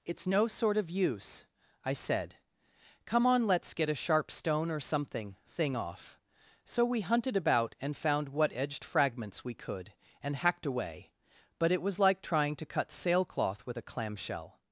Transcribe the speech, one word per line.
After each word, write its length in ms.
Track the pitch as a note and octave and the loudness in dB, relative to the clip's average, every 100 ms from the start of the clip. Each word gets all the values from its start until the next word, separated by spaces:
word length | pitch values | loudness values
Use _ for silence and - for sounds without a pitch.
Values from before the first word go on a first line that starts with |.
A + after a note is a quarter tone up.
"It's 220 | - E3 | -6 -4
no 220 | F#3 F#3+ A3 | 0 2 2
sort 300 | - A3 G#3 | 2 2 2
of 120 | E3+ | 0
use," 560 | F#3 F3 G#2 - - _ _ _ _ | 2 2 0 -8 -16 _ _ _ _
I 80 | C3 | -6
said. 440 | C#3 - A2+ E2+ - _ _ _ _ - _ | -4 0 -2 -2 -12 _ _ _ _ -20 _
"Come 220 | - A#3 B3 | 0 2 4
on 180 | B3+ | 4
let's 300 | A3 F3+ - | 4 2 0
get 120 | - D3+ | -2 0
a 60 | |
sharp 380 | D3+ - D#3 - | 0 2 2 2
stone 400 | - E3 D3+ E3 | -4 0 0 0
or 80 | D3+ | -4
something 560 | - D3 C#3+ B2 G#2 F#2+ | -2 -2 -2 -6 -6 -12
thing 320 | _ - D3 B2+ | _ -2 0 0
off." 420 | F2 F2+ - - _ _ _ _ | -4 -8 -18 -20 _ _ _ _
So 220 | - - A#3+ | -6 0 2
we 160 | A#3+ | 0
hunted 340 | F3 A#3+ B3+ G3+ | 2 0 2 0
about 400 | D#3 B2 A#2 - | 4 4 2 -4
and 160 | C#3 D3 | -6 -2
found 320 | D#3 D3 C#3+ | 0 0 -2
what 240 | C#3+ D#3 | 0 0
edged 280 | A#2+ C#3+ C#3+ | 0 -4 -6
fragments 640 | - D#3+ C#3 B2 G#2+ - | -2 2 2 0 -8 -6
we 100 | B2 | -8
could, 380 | A#2 - G2 F2+ _ _ _ | -8 -6 -6 -8 _ _ _
and 160 | C#3+ C#3+ | -6 0
hacked 280 | F3 - D3 | 0 0 -4
away, 460 | B2 F2+ D#2+ - _ _ _ _ _ | -2 -4 -8 -16 _ _ _ _ _
but 120 | E3 | 0
it 120 | F3 | 2
was 180 | F#3 F#3+ | -2 2
like 220 | F#3+ F#3+ | 2 2
trying 340 | - D#3 D3 D3 | -2 0 0 -4
to 100 | D#3 | -6
cut 260 | D#3 - | -4 -4
sailcloth 760 | - F3+ F3+ F#3 - G2+ G2+ - | -4 0 2 0 0 -2 -2 -8
with 120 | A#2+ | -8
a 60 | |
clamshell. 760 | - - A2 G#2 - F2+ E2+ _ _ | -8 -6 -4 -6 -6 -8 -8 _ _